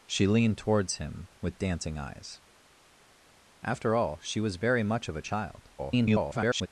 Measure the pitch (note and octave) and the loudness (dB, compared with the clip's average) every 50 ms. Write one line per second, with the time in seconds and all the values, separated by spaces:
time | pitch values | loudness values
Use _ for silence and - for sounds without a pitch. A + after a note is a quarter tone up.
0 | _ - - - G2+ F#2+ G#2+ A2+ A#2 A2+ G2+ - - G#2+ G#2+ G#2 F#2+ F2+ - - | _ -6 2 4 4 6 6 6 4 4 2 0 2 2 2 4 2 0 -4 -6
1 | D#2 C#2+ C#2+ - E2+ - - - - F2 E2 - G2 F#2+ F2 D#2 - E2 D#2 D2+ | -6 -10 -8 -12 -14 -16 -12 -6 -6 -6 -4 -2 -2 -2 -2 -2 -4 -6 -6 -6
2 | C#2+ B1+ - - - - - - - - - - _ _ - _ _ - - _ | -8 -10 -12 -14 -16 -18 -18 -20 -20 -20 -20 -20 _ _ -20 _ _ -20 -20 _
3 | - _ - _ _ - _ _ _ - _ _ - G#2 B2 - - A#2 A2 A#2+ | -20 _ -20 _ _ -20 _ _ _ -20 _ _ -6 -6 -6 -2 0 0 2 2
4 | G#2+ D#2 D2+ D2+ - - - G#2+ G#2+ A2 F#2 F2 A2 A#2 B2+ A#2+ G#2+ G2+ A2 A#2 | 0 0 -2 -6 -8 -6 -2 0 0 0 -2 0 0 0 2 2 2 0 0 -2
5 | - - D#2+ D#2 - - G#2 G#2+ G#2 - - - - - - - C2+ - - B2 | -2 -4 -6 -6 -6 -4 -4 -4 -4 -6 -10 -16 -20 -20 -10 -8 -4 0 2 4
6 | A#2 A2 G#2+ G#2+ E2 C#2+ - - G#2 A#2 B2+ - F#2 - | 6 6 4 4 2 0 -2 0 0 0 0 0 -2 -4